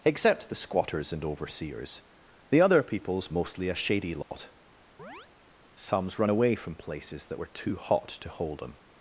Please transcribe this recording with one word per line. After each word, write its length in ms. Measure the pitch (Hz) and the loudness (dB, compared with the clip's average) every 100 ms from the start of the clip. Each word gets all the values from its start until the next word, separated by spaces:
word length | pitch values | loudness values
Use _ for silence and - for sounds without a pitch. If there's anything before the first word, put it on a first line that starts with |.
Except 460 | 165 151 226 190 - | 4 6 4 4 -2
the 60 | |
squatters 580 | - - 92 - 80 73 | -2 2 2 0 -2 -2
and 100 | 80 | -2
overseers, 760 | 78 73 - - 78 60 69 - - - - - - | -4 -4 -6 -6 -6 -6 -4 -4 -6 -20 -20 -20 2
the 120 | 147 | 6
other 200 | 190 175 | 8 6
people's 480 | - 104 - 92 - | 4 -4 -2 -2 0
mostly 400 | 82 82 - 92 | -2 -2 -2 -2
a 60 | |
shady 400 | 87 - 101 90 | 0 2 0 0
lot. 340 | 82 - - - - - - - - - 370 - - - - - | -6 -8 -10 -12 -16 -20 -20 -20 -18 -16 -16 -18 -20 -20 -20 -16
Some's 460 | - - 98 92 - | -4 0 0 -2 0
run 120 | 107 | 2
away 260 | 104 120 | 4 2
from 200 | 110 - | 2 -4
places 520 | 82 - 73 - 73 - | -12 -10 -8 -8 -8 -10
that 120 | - | -8
were 100 | 80 | -6
too 300 | - - 87 | -4 -4 -4
hot 320 | - - - | 0 0 0
to 200 | - - | -10 -12
hold 340 | - 82 73 | -6 -6 -6
'em. 160 | 64 - - - | -10 -14 -20 -20